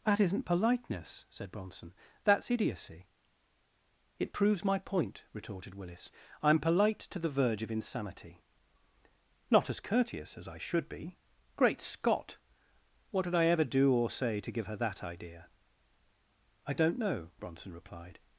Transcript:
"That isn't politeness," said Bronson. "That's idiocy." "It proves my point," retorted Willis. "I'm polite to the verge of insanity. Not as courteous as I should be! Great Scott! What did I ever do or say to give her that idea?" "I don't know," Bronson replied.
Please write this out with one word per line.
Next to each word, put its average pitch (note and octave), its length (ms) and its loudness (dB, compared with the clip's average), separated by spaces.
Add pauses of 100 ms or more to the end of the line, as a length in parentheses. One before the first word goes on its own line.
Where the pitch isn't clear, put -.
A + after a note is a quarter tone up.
"That G3+ 160 4
isn't F#3+ 240 2
politeness," F#3+ 840 -2
said G2 220 -10
Bronson. F#2+ 420 -10 (300)
"That's - 260 4
idiocy." A#2 560 -2 (1120)
"It - 160 -2
proves G3+ 320 2
my G3 140 2
point," - 520 -2
retorted G2 440 -10
Willis. F2+ 360 -10 (300)
"I'm D3+ 180 6
polite F#3+ 400 2
to - 200 -8
the D#3+ 100 0
verge B2+ 320 2
of A2+ 80 -4
insanity. G#2 720 -6 (1080)
Not A3 180 6
as A#2 100 -4
courteous G3+ 600 -2
as F#2 100 -10
I E2 80 -10
should - 320 -2
be! F#2 300 -10 (380)
Great A3 260 2
Scott! - 560 -2 (720)
What F#3 140 0
did F3 100 0
I E3+ 120 6
ever E3 180 4
do C3+ 280 6
or A#2+ 180 4
say A2 300 -2
to - 120 -8
give G#2 160 -2
her G#2+ 80 -6
that G#2 280 -4
idea?" F2 460 -10 (1160)
"I C#3+ 60 -4
don't D#3+ 260 2
know," B2+ 400 -2
Bronson F2 360 -10
replied. E2+ 460 -14 (180)